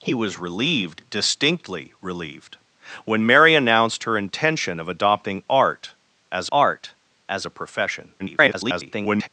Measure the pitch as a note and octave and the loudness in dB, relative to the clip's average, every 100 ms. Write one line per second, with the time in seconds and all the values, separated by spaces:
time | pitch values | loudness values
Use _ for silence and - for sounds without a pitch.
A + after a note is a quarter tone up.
0 | - C3 G#2+ E2+ F2 F2+ D3 C#3+ F2 - | -2 -2 -2 -4 -8 -4 -2 -2 -4 -10
1 | _ G#2 - - C#3+ E3+ - F2+ B1+ _ | _ -4 -2 0 0 0 -6 -12 -12 _
2 | F#2 F2 D#2+ C#2+ - - _ _ - - | -10 -8 -10 -14 -20 -20 _ _ -20 -14
3 | - A2 A2+ C3+ D#3+ D#3 A#2+ A2+ A2+ - | -2 0 6 6 8 6 4 4 4 0
4 | - A2 G2 - D#3+ D#3 - E2+ E2 F2 | -4 -4 -4 -2 -2 0 -4 -6 -8 0
5 | G2+ G#2 G#2+ G2 - C3+ G2 - - _ | 2 2 -2 -8 0 2 2 0 -14 _
6 | _ _ _ F#2 F2 C#3+ A#2+ - - _ | _ _ _ -8 -2 2 2 0 -12 _
7 | _ _ - G2 F2+ - E2 - G2 - | _ _ -8 -8 -8 -12 -10 -4 -4 -6
8 | - _ F#2+ D2 C#3 F#2+ G#2 F2+ E2+ A2 | -16 _ -6 2 2 0 -4 -4 -6 -6
9 | G#2 G#2 - | 0 0 0